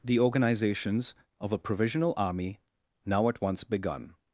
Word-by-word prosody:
The 120 -1 +3
organizations 115 -2 +2 0.2
of - - -6
a - - +1
provisional 160 +10 0
army 95 0 -3 0.5
now 100 +3 +3
at 120 -2 -1
once 95 -1 0
begun. 100 - -4
110 Hz, 140 wpm, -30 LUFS, 100-120 Hz, 0.5 s, The